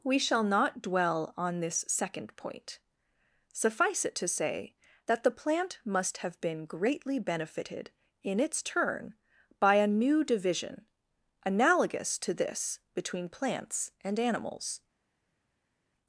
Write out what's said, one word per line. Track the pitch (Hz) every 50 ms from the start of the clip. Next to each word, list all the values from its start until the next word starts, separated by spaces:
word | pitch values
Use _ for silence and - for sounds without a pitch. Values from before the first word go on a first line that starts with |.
| _
We | 262 262
shall | 277 - - 285 226 214
not | 202 196 208 254 - - 247
dwell | - 190 185 185 175 175 165 160 156 - -
on | - 175 180 175 175
this | 165 165 - - -
second | - - - 208 180 - - - - _
point. | - - - - - _ - - - _ _ _ _ _ _ _ _ _ _ _ _ _ _ -
Suffice | - - 220 220 - 339 427 370 - -
it | - -
to | - -
say | 175 - - 160 151 - 87 - - _ _ _ _ - _ _
that | - 233 233 -
the | 247
plant | 240 - - 302 311 339 370 359 - - _
must | 214 196 185 185 - -
have | - - 180 170 _
been | - 170 160 160 160
greatly | 151 - 160 185 240 294 - - 262 277 262
benefited, | 202 - 170 160 156 - - - - - - - - - _ _ _ _ _ _ -
in | 196 190 202
its | 285 320 - -
turn, | - - - 349 311 196 - - - - - _ _ _ _ _ _ _ _ _
by | 208 196 202
a | 208 208
new | 208 208 214 233 269 302 311 294
division, | 302 240 202 175 185 165 - - - - - _ _ _ _ _ _ _ _ _ _ _ _ _
analogous | 196 196 202 254 320 370 339 233 170 - - - - - -
to | - - 175
this | 170 165 - - - - - - - _ _ _
between | 180 175 - - 180 175 170
plants | - - 269 170 156 - - _ - - - - _ _
and | - 196 208 220
animals. | 240 240 208 - - - - - - - - - _ _ _ _ _ _ _ _ _ _ _ _ _ _ _ _ _ _ _ _ _ _ _ _ _